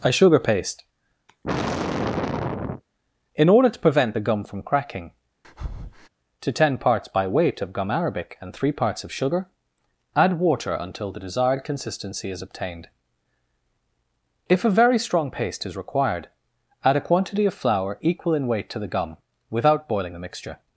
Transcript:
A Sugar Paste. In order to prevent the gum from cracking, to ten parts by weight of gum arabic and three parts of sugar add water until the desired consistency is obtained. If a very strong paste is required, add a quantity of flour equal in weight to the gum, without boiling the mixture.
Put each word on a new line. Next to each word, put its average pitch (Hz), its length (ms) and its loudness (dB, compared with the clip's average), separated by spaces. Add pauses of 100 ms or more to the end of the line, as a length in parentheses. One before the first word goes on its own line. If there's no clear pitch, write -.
A 139 80 2
Sugar 165 280 8
Paste. - 440 -2 (2500)
In 156 120 4
order 233 220 6
to - 160 -8
prevent 139 300 4
the 110 80 0
gum 107 240 0
from 98 180 -10
cracking, 98 480 -2 (1300)
to 139 120 -2
ten 147 240 2
parts 117 320 2
by 95 200 0
weight 135 340 2
of 92 100 -6
gum 98 200 -4
arabic 120 500 -4
and 92 100 -12
three 143 200 0
parts 110 320 -2
of 87 80 -12
sugar 170 360 -2 (680)
add 170 240 4
water 139 340 2
until 95 380 -6
the 95 80 -10
desired 127 440 -2
consistency 104 680 -8
is 90 100 -8
obtained. 87 460 -10 (1600)
If 185 140 4
a 233 60 4
very 233 280 4
strong 160 320 0
paste 110 380 -6
is 90 100 -8
required, 95 540 -2 (560)
add 135 100 4
a 143 60 2
quantity 190 440 0
of 190 80 0
flour 101 480 -2
equal 170 320 0
in 139 140 0
weight 110 220 -2
to - 100 -8
the 101 140 -6
gum, 82 240 -4 (340)
without 147 380 2
boiling 92 260 -4
the 87 60 -12
mixture. 87 400 -12 (180)